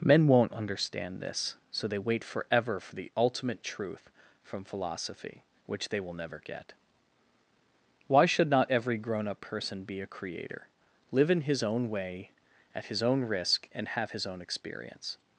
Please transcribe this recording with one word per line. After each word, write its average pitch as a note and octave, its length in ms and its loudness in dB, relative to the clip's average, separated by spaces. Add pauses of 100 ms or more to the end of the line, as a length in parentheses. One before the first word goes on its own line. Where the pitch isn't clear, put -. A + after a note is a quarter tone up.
Men D3+ 240 8
won't B2 260 6
understand G2 640 -6
this, - 360 -8 (160)
so - 160 -4
they G2+ 120 -2
wait A2+ 240 0
forever A#2 560 0
for - 160 -14
the F#2 200 -8
ultimate A#2+ 460 0
truth - 480 -10 (340)
from G2 200 -10
philosophy, - 800 -8 (240)
which - 220 -6
they G#2+ 100 -2
will F2+ 140 -8
never E2 320 -8
get. - 280 -12 (1300)
Why C#3 180 8
should E3+ 240 4
not C3+ 200 6
every A#2+ 280 2
grown G#2+ 300 -2
up G2 120 -6
person G2+ 440 -8
be G2 160 -6
a G2 60 -6
creator, - 580 -10 (480)
live C#3+ 180 6
in F3 120 4
his C3+ 200 0
own A#2 280 0
way F#2+ 400 -4 (440)
at - 120 -8
his G#2+ 160 -4
own B2+ 240 4
risk F#2+ 480 -2
and A2+ 160 -6
have A2+ 220 -4
his G#2 140 -8
own F#2 160 -8
experience - 760 -12 (220)